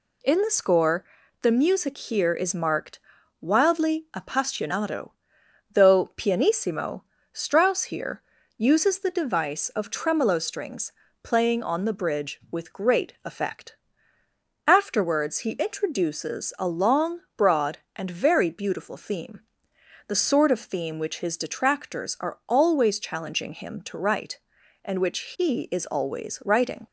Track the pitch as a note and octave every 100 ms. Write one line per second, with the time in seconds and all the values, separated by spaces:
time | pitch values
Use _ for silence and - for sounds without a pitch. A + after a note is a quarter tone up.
0 | _ _ A#3 E4+ G#4+ - - E3+ D#3+ E3+
1 | _ _ _ _ A#3+ A#3 D#4+ F#4+ C#4+ C#4
2 | - A3 E3+ E3+ F3+ F3 E3 D3+ - -
3 | _ _ _ _ D#3+ G#3+ D#4 E4 D#4+ D#4
4 | D#4+ F#3 - B3+ B3+ - D3+ F#3 - G2+
5 | - _ _ _ _ _ _ - F#3+ F#3+
6 | - - G#3 F#3 E4+ - F#3+ D#3 D3+ -
7 | _ _ _ - - D4+ F#4 F#4 - D#3
8 | - - _ _ _ _ A3+ D#4+ G4+ F#4+
9 | F#4+ F4+ C#4+ F3 D3+ D3+ - - G#3 -
10 | E4 D#4+ A#3+ E3+ - D#3+ C3 - - _
11 | _ _ - A#3 A#3 A#3 - E3+ G#3 G#3+
12 | F3 D3 D3 - _ E3 E3 - G#3+ G#3
13 | - _ - - D#3 - - _ _ _
14 | _ _ _ _ _ _ - F#4+ - A3+
15 | E3+ D#3 D3+ - A3+ A3 G4+ - F#4 A#3+
16 | E3 D3+ D3+ - - - F#3 E3+ G3+ C#4
17 | E4 E4+ _ - G3 D#3 D3 E3 _ -
18 | F#3 F3 C4+ E4+ F3 E3 G3+ F3+ - F3
19 | - F#3 - - _ _ _ _ _ -
20 | - G3+ - C#4 D4+ A3+ - F3+ E3 D#3
21 | D#3+ - E3+ - D#3+ - C4+ C#4 - C#3
22 | F#2 - F3+ - - B3 E4+ D4+ A3+ G3+
23 | - E3 D#3 D#3 - F#3 - - - -
24 | G3 G#3 - - _ _ _ _ - F#3+
25 | F3+ - - - F4+ A#3+ - F3+ - C#3+
26 | C3+ A2+ - - G3 A3+ B3+ E2 -